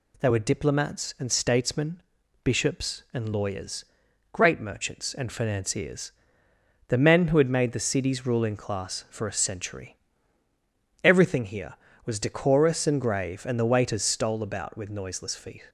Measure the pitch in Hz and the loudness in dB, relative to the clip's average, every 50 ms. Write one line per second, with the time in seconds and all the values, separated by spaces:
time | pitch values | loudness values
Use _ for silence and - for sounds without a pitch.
0 | _ _ _ - - 131 113 113 104 - 139 - - 147 139 143 147 - - - | _ _ _ 0 2 2 2 2 2 0 0 2 2 2 2 2 0 -2 -4 -8
1 | - - - - 135 117 - - - - 120 127 127 - - 156 151 156 175 - | -10 -10 -8 -8 -4 -2 -2 0 2 2 2 2 2 0 -4 -4 -4 -4 -8 -10
2 | _ _ _ _ _ _ _ _ _ 135 117 - - 147 - _ - - - - | _ _ _ _ _ _ _ _ _ 0 0 2 0 0 -2 _ -8 -8 -8 -10
3 | _ _ - 127 110 107 107 104 101 101 95 - - - - - - _ _ _ | _ _ -8 -6 -4 -2 -2 -2 -2 -2 -4 -6 -10 -10 -12 -12 -14 _ _ _
4 | _ _ _ _ _ _ - - 220 170 160 - 110 104 - - - - - - | _ _ _ _ _ _ 0 4 4 4 4 2 -6 -10 -8 -8 -8 -10 -8 -8
5 | - - - - 131 107 - - 117 110 104 98 92 - - 110 82 64 62 - | -10 -8 -6 -6 -6 -6 -4 -2 -2 -2 -2 -2 -4 -4 -4 -4 -6 -6 -8 -12
6 | - - _ _ _ _ _ _ _ _ _ _ _ _ _ _ _ _ 127 120 | -14 -14 _ _ _ _ _ _ _ _ _ _ _ _ _ _ _ _ 0 4
7 | 139 160 165 175 180 156 160 156 139 123 127 127 123 117 113 120 - - - 139 | 6 6 8 6 6 4 6 4 4 4 4 2 2 0 0 -4 -4 0 0 0
8 | 127 135 131 123 127 127 120 117 113 107 104 101 - - 104 92 92 95 - - | 0 0 -2 -2 0 0 2 2 2 0 -4 -6 -6 -6 -6 -6 -6 -8 -10 -10
9 | - _ - - 113 101 - - - - 98 90 - - - 65 64 - _ _ | -12 _ -8 -6 -6 -4 -2 -2 -2 -2 -4 -6 -8 -10 -10 -14 -16 -18 _ _
10 | _ _ _ _ _ _ _ _ _ _ _ _ _ _ _ _ _ _ _ _ | _ _ _ _ _ _ _ _ _ _ _ _ _ _ _ _ _ _ _ _
11 | - 175 185 185 175 - - 131 113 98 110 101 85 67 - _ _ _ _ _ | 4 6 8 8 6 4 2 -4 -4 -4 -8 -8 -10 -10 -14 _ _ _ _ _
12 | _ - 113 104 - 110 - - - 139 135 139 156 165 160 - - 156 147 139 | _ -6 -6 -4 -4 -6 -6 -2 2 4 6 6 6 4 2 0 0 0 0 2
13 | 127 117 101 98 92 85 90 - - 127 123 117 117 113 123 127 123 - 117 101 | 0 0 0 -2 -4 -6 -8 -8 -6 -4 -2 0 2 4 4 4 4 2 0 -2
14 | - - - - 120 110 110 110 107 98 101 95 80 - - 110 107 95 104 104 | -2 -2 0 0 0 -2 -2 -2 -4 -6 -6 -8 -8 -8 -10 -10 -10 -8 -8 -8
15 | 95 92 90 - - - - - - - - 104 - - | -6 -8 -8 -8 -8 -10 -10 -10 -12 -16 -16 -16 -20 -20